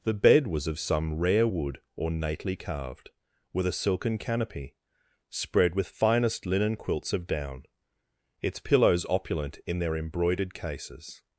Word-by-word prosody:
The 110 - +1
bed 120 +6 +7
was 75 -6 -2
of 80 0 -3
some 80 0 -1
rare 95 +8 +4
wood 75 - -3
ornately 80 +3 -3
carved, 65 -7 -8 0.4
with 90 +1 -1
a 90 - +2
silken 105 +3 0
canopy, 115 - -4 0.5
spread 90 0 +2
with 95 -2 0
finest 115 -1 +2
linen 105 +4 +1
quilts - - -3
of 85 - -2
down, 70 -3 -4 0.8
its - - -3
pillows 85 0 +4
opulent 80 -6 -2
in 85 0 -2
their 80 -2 -1
embroidered 85 +4 -1
cases. - - -9
90 Hz, 140 wpm, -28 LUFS, 80-100 Hz, 0.8 s, bed